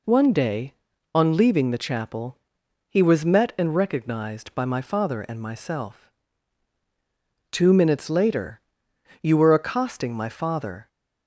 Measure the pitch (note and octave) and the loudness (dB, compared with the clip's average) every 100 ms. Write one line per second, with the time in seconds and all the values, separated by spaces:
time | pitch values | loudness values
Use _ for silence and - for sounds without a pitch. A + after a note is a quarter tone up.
0 | - B3 C#4+ D#3 B2 G#2 C3+ _ _ _ | 2 2 4 2 0 -4 -8 _ _ _
1 | _ D#3+ D#3+ D#3+ A#3+ F3 C3 A#2+ - A#2+ | _ 2 2 4 4 4 0 -2 -4 -6
2 | A2+ A2+ A#2+ - _ _ _ _ _ G3 | -6 -8 -10 -14 _ _ _ _ _ 2
3 | E3+ E3 D#3+ G3 A#3 - E3 D#3+ G3 C#3 | 4 4 4 2 2 -2 -2 0 -2 -4
4 | A#2 A2+ G#2+ A2 - - B2+ B2+ - G3+ | -6 -6 -6 -10 -10 -6 -2 -4 -4 -4
5 | G3 A#2 G2+ A2+ A2 A2+ - D#3 G#2+ - | -4 -6 -8 -10 -10 -10 -8 -8 -8 -14
6 | _ _ _ _ _ _ _ _ _ _ | _ _ _ _ _ _ _ _ _ _
7 | _ _ _ _ _ - F3 F#3+ D#3+ D3 | _ _ _ _ _ 2 4 6 4 0
8 | - D#3+ A3 C3 G2 A2+ _ _ _ _ | -2 0 0 -2 -8 -16 _ _ _ _
9 | _ - D#3+ D#3 D#3+ D#3 - B3 B3 - | _ -8 0 4 6 4 0 -4 -6 -6
10 | B2 A2+ A2+ - E3 D#3+ G#2+ F2+ - _ | -6 -6 -8 -6 -6 -4 -8 -12 -18 _
11 | _ _ | _ _